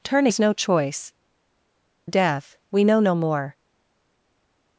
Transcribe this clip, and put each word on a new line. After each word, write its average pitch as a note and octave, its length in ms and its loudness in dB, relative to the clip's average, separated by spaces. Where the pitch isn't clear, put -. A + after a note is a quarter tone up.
turn C#4 240 0
is A3+ 140 0
no G#3+ 120 2
choice D3+ 600 -4
Death, E3+ 520 -2
we G3+ 140 2
know A3 160 4
no F#3 140 2
more. D3+ 420 -2